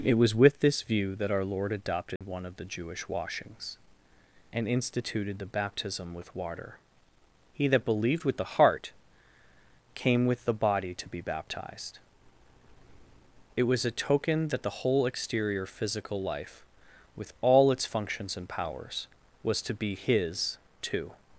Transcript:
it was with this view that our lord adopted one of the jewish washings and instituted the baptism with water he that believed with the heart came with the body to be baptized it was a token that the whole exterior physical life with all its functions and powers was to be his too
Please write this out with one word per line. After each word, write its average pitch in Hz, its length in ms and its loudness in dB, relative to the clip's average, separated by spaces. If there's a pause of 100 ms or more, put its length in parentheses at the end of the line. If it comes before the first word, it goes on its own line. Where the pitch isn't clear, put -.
it 120 140 4
was 113 160 6
with 127 280 8
this 143 200 4
view 98 380 0
that 101 140 -2
our 98 120 2
lord 98 300 -2
adopted 98 520 -6
one 92 200 -8
of 92 100 -12
the 92 80 -12
jewish 87 460 -10
washings - 640 -8 (760)
and 113 160 -2
instituted 110 680 -2
the 101 80 -8
baptism 98 680 -6
with 85 240 -12
water 85 380 -8 (800)
he 143 140 0
that 131 180 4
believed 120 400 2
with 135 100 0
the 98 80 -4
heart 101 460 4 (1040)
came 123 320 2
with 123 180 0
the 120 80 2
body 101 400 0
to - 160 -12
be 87 140 -8
baptized - 800 -10 (1500)
it 123 80 2
was 123 220 2
a 120 80 0
token 156 560 2
that 139 140 -2
the - 200 -4
whole 131 240 2
exterior 104 580 -2
physical 104 560 -6
life 82 400 -6 (540)
with - 260 -10
all 135 300 8
its - 160 0
functions 101 500 -4
and 92 120 -10
powers - 580 -6 (380)
was 110 180 0
to 110 120 -4
be 104 220 -2
his 92 600 0 (260)
too - 300 -6 (260)